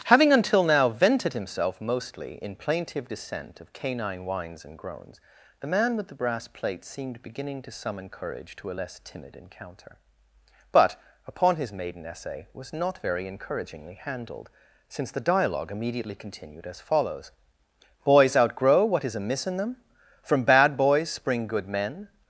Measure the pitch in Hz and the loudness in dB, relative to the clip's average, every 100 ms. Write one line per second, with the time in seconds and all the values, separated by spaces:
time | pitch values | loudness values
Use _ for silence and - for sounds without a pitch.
0 | - 254 302 269 - 196 170 147 127 113 | 8 8 8 6 6 4 6 6 4 4
1 | 196 262 165 123 92 - 87 - 110 123 | 4 4 0 -4 -6 -2 -2 -2 -4 -4
2 | - - 67 76 104 95 - 165 165 147 | -6 -12 -12 -10 -12 -8 -4 -4 -4 -8
3 | 123 104 - 82 69 - 82 - 135 123 | -8 -10 -8 -10 -10 -18 -20 -8 -6 -4
4 | 104 92 92 95 85 85 71 80 92 65 | -6 -6 -4 -4 -6 -12 -14 -12 -12 -12
5 | 50 - _ _ _ _ 139 185 240 226 | -16 -20 _ _ _ _ -4 0 0 -2
6 | 190 139 120 117 - - 110 90 - - | -6 -4 -4 -4 -8 -6 -6 -6 -10 -10
7 | 131 117 110 113 143 135 127 - 113 101 | -10 -10 -12 -8 -8 -8 -12 -10 -8 -8
8 | 95 - 90 64 78 - 98 92 90 - | -12 -10 -8 -8 -12 -12 -10 -8 -10 -12
9 | - - 71 - 87 - 90 95 - - | -16 -16 -16 -18 -20 -18 -18 -18 -20 -20
10 | _ _ _ _ _ _ _ 170 98 - | _ _ _ _ _ _ _ 6 6 2
11 | _ _ - - 180 165 120 98 90 85 | _ _ -18 0 0 2 -4 -6 -8 -8
12 | 80 85 82 73 92 - 131 160 180 185 | -12 -10 -10 -12 -12 -16 -12 -6 -6 -4
13 | 98 87 95 95 - 135 90 78 76 98 | -4 -4 -6 -12 -8 -8 -8 -12 -16 -14
14 | - 127 113 64 - _ _ _ _ - | -10 -10 -10 -12 -14 _ _ _ _ -8
15 | 127 - 120 190 139 76 82 101 120 120 | -6 -2 0 2 2 -2 -6 -6 -4 -4
16 | 107 101 104 - 78 78 87 - - 156 | -6 -10 -12 -14 -16 -12 -12 -14 -2 0
17 | 110 71 - _ _ _ _ _ _ _ | 0 -6 -12 _ _ _ _ _ _ _
18 | - 143 135 135 117 - 131 156 220 170 | 6 8 8 6 4 4 6 6 4 0
19 | 131 104 101 131 190 185 214 254 _ _ | -2 -4 -4 -4 -4 -4 -6 -8 _ _
20 | _ _ - 139 120 131 147 135 139 147 | _ _ 0 2 6 8 8 4 2 2
21 | 165 - - 120 110 107 95 101 104 160 | 0 -6 -2 -2 0 -4 -2 -4 -4 -8
22 | 208 _ | -16 _